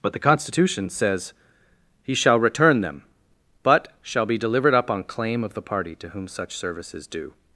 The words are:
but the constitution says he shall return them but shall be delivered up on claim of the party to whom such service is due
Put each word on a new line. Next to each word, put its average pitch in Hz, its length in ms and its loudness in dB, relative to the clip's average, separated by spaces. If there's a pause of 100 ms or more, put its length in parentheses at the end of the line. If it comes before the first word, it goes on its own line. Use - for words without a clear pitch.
but 101 120 -2
the - 60 -8
constitution 147 680 2
says 98 440 -2 (680)
he 131 140 -6
shall 120 240 4
return 127 420 4
them 73 220 -6 (600)
but 143 260 4 (120)
shall - 240 -2
be 113 120 -2
delivered 123 360 2
up 123 160 2
on 98 140 -2
claim 117 400 -4
of 104 100 -8
the 101 80 -8
party 87 340 -6
to - 140 -16
whom 95 180 -10
such - 280 -10
service 85 380 -10
is 78 140 -12
due 78 260 -10 (220)